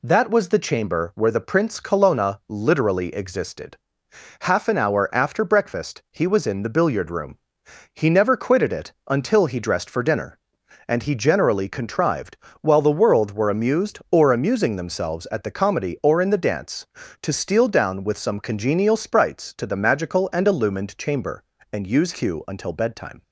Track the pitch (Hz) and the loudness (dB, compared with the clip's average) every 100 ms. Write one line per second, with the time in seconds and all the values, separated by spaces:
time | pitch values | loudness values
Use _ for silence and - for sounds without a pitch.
0 | 123 185 247 233 180 208 - 120 104 85 | 4 2 4 0 2 -2 0 -2 0 -2
1 | 85 - 110 110 - 190 226 - - 196 | -2 0 0 0 0 0 0 -6 -2 4
2 | 196 135 98 101 - 104 117 165 107 92 | 4 4 0 -2 -10 -2 0 2 2 0
3 | 90 101 92 95 85 - - - _ _ | -4 -6 -8 -8 -8 -10 -16 -18 _ _
4 | _ - - - - 196 - 196 104 101 | _ -20 -20 -10 -2 0 0 0 2 2
5 | 98 123 143 - 190 208 - 90 80 - | 2 0 0 -2 2 2 2 -10 -10 -16
6 | _ - 175 202 127 98 110 113 170 107 | _ -4 0 0 0 -4 -2 0 2 0
7 | 80 85 71 - _ _ _ - _ - | -4 -6 -8 -14 _ _ _ -20 _ -2
8 | 160 175 214 254 - 254 135 85 - _ | 2 4 2 0 2 2 2 -2 -10 _
9 | - 139 131 214 165 120 107 90 - 127 | -4 -4 2 2 2 -2 -2 -2 -2 -2
10 | 123 135 65 _ _ _ _ - - 120 | 0 -2 -4 _ _ _ _ -20 -4 -2
11 | 143 131 123 196 147 101 98 - 117 - | -2 0 2 4 2 2 -2 -6 -6 -2
12 | 165 76 - - - _ 151 151 147 151 | 0 -2 -8 -20 -20 _ 4 4 4 4
13 | 220 131 104 104 104 104 120 151 202 - | 4 4 2 0 0 0 0 0 -2 -8
14 | - 170 147 120 160 247 160 98 87 - | 0 4 6 4 2 0 0 -2 -6 -6
15 | 85 82 - 110 107 - 196 170 95 - | -6 -6 -6 -8 -8 -2 0 0 -4 0
16 | 147 160 190 202 160 82 - - - - | 2 2 0 0 0 -2 -8 -16 -16 -20
17 | - - - 139 - 202 247 170 101 95 | -20 -10 -6 -6 0 2 2 2 0 -2
18 | 98 104 - 104 - 107 117 165 208 220 | -4 -2 -4 -4 -6 -2 0 2 2 0
19 | - 226 98 71 - - 107 98 107 143 | 0 0 0 -4 -18 -10 -6 0 0 0
20 | 156 185 190 170 196 190 107 95 101 - | 0 -2 0 0 0 2 0 -2 -6 -6
21 | - 143 85 - _ _ _ 107 95 131 | -4 -4 -4 -10 _ _ _ -8 0 0
22 | 175 - 113 80 - 95 92 85 113 - | 0 -2 -4 -4 -8 -8 -8 -4 -4 -4
23 | - - _ | -16 -16 _